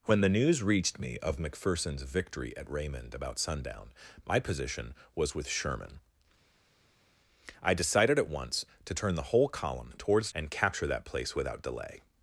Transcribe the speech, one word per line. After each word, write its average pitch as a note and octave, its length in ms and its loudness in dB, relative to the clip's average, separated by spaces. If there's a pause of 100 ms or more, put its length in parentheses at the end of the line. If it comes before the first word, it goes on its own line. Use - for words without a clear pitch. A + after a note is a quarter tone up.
When G#2+ 160 6
the G2 80 6
news B2+ 340 4
reached G2 340 2
me A#1+ 220 -8
of C#2 180 -2
McPherson's D#2 640 -2
victory C2+ 560 -4
at C#2+ 120 -12
Raymond C2+ 440 -6
about B1 240 -6
sundown B1 560 -6 (320)
my A2 140 2
position B1+ 560 -4 (180)
was D2+ 220 0
with D2+ 120 -4
Sherman. A#1 520 -4 (1600)
I F#2+ 120 4
decided G#2+ 460 6
at - 100 0
once C2+ 380 -6 (180)
to F#2+ 80 -6
turn F#2 220 0
the D2 160 -2
whole C3 180 8
column B1 480 -6
towards A2 380 4
And D#2 160 -6
capture F#2 380 0
that B1 160 -2
place - 320 -6
without C2 260 -4
delay. A#1+ 380 -8 (220)